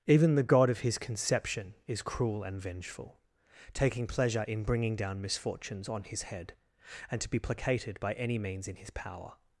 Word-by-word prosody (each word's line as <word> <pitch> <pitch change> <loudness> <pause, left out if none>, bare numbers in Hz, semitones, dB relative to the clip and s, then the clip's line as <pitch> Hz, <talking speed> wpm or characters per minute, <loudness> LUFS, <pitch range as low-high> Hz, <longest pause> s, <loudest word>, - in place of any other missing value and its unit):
Even 155 +1 +9
the 140 -1 +6
God 130 0 +8
of 120 - -2
his 120 -4 +1
conception 110 -3 -1
is 110 -5 -3
cruel 110 -4 -1
and 95 0 -7
vengeful, 90 -1 -10 0.5
taking 120 -3 +1
pleasure 115 -3 +2
in 110 -1 -3
bringing 115 -1 +1
down 95 -2 -4
misfortunes 100 +1 -4
on 110 -2 -4
his - - -5
head, - - -10 0.6
and - - -2
to - - -2
be - - +1
placated 120 -6 -2
by 100 +1 -1
any 120 0 -1
means 95 -2 -5
in 95 -2 -9
his 95 +2 -14
power. - - -10
110 Hz, 180 wpm, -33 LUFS, 95-120 Hz, 0.6 s, Even